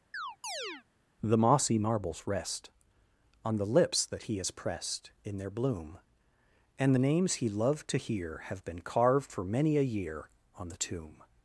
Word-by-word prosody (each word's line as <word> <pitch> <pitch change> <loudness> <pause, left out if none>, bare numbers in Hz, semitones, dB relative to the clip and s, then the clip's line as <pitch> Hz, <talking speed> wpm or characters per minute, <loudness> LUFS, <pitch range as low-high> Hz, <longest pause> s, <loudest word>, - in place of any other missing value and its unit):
"The 115 +1 +4
mossy 115 +1 +6
marbles 105 -7 -1
rest - - -4 0.7
On 110 -1 0
the 100 -1 -1
lips - - +5
that - - -9
he - - -4
has - - -1
pressed - - -5
In 105 -2 -8
their 95 0 -7
bloom; 115 - -3 0.8
And 135 0 +5
the 130 - +6
names 160 +8 +3
he 120 -4 -1
loved 120 +9 0
to 140 - +1
hear, 90 -11 -5
Have 100 -4 -9
been 85 +1 -10
carved 130 +7 +3
for 105 - -6
many 145 - +2
a 135 -2 +3
year 90 -10 -6 0.2
On 90 - -11
the 85 - -13
tomb." 80 -6 -6
110 Hz, 165 wpm, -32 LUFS, 95-135 Hz, 0.8 s, mossy